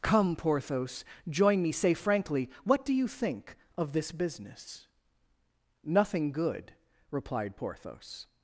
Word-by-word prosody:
Come, 200 -6 +4
Porthos, 135 -5 -2 0.3
join 200 +4 +5
me; 165 -2 +1
say 180 +2 +3
frankly, 165 - 0
what 270 +1 +3
do 275 - +1
you 260 -1 +2
think 230 0 -5 0.2
of 160 -4 -2
this 160 0 -1
business?" 165 - -7 1.0
"Nothing 175 -2 +2
good," 160 +3 -3 0.4
replied 110 -8 -4
Porthos. - - -10
165 Hz, 120 wpm, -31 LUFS, 145-205 Hz, 1.0 s, join